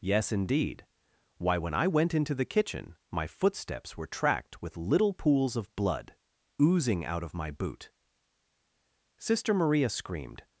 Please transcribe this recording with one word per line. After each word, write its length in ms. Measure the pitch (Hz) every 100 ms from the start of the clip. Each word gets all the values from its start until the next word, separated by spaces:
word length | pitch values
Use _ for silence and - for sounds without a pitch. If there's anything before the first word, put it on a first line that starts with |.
"Yes, 300 | 90 104 107
indeed! 540 | 101 95 143 95 - - _ _ _ _ _
Why, 220 | 87 90
when 160 | 82
I 120 | 78 170
went 280 | 156 165
into 180 | 156 151
the 180 | 131 127
kitchen, 440 | 214 208 67 50 - _
my 160 | 82 80
footsteps 680 | - 190 - - - -
were 120 | - 80
tracked 540 | - 147 78 - -
with 160 | 80 85
little 360 | 85 165 214
pools 420 | 185 151 139 131
of 180 | 117 101
blood, 400 | - 98 67 - - _ _ _ -
oozing 460 | 151 180 123 90
out 180 | 69 85
of 120 | 78
my 160 | 87 78
boot. 400 | 73 87 58 - _ _ _ _ _ _ _ _ _ _ _ _ _
Sister 340 | - 226 -
Maria 360 | 202 156 151 123
screamed 520 | - - 85 62 57 - _